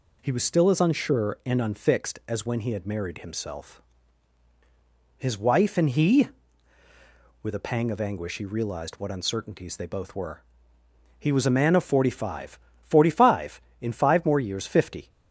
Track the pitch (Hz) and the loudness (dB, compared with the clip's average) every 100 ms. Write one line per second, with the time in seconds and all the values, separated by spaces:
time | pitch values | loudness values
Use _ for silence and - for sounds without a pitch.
0 | _ _ - 123 - 170 180 180 175 156 | _ _ -4 -2 0 2 4 4 2 0
1 | - 131 104 - - 123 113 104 - 127 | 0 0 0 -4 -2 -2 -2 0 0 0
2 | - - - 113 117 120 110 104 92 107 | -2 -12 -8 -6 -4 -4 -4 -6 -6 -4
3 | 95 78 85 - 78 71 - - _ _ | -6 -8 -12 -10 -10 -12 -14 -20 _ _
4 | _ _ _ _ _ _ _ _ _ _ | _ _ _ _ _ _ _ _ _ _
5 | _ _ 131 104 110 139 208 - 156 127 | _ _ -6 0 2 4 2 2 0 2
6 | 160 269 - - _ _ _ _ _ _ | 4 4 2 -4 _ _ _ _ _ _
7 | - _ _ _ 107 101 - 120 117 104 | -20 _ _ _ -8 -8 -6 -4 -2 -2
8 | 104 98 85 - 101 110 107 87 82 - | -4 -6 -8 -8 -6 -4 -4 -6 -10 -10
9 | 98 92 - 113 104 92 90 - 87 98 | -8 -6 -4 -6 -8 -14 -12 -10 -8 -8
10 | 90 98 85 76 _ _ _ _ _ _ | -8 -8 -8 -10 _ _ _ _ _ _
11 | _ _ 151 139 135 127 151 180 - 139 | _ _ 0 2 2 2 4 2 2 2
12 | 131 - 107 78 69 - _ _ - 156 | 2 -2 -8 -8 -12 -18 _ _ 4 6
13 | 160 - 247 110 73 - _ _ 120 - | 6 6 6 6 -4 -14 _ _ -8 0
14 | 139 170 165 147 113 95 - 170 - 82 | 2 4 2 0 0 -6 0 0 0 -10
15 | - _ _ | -16 _ _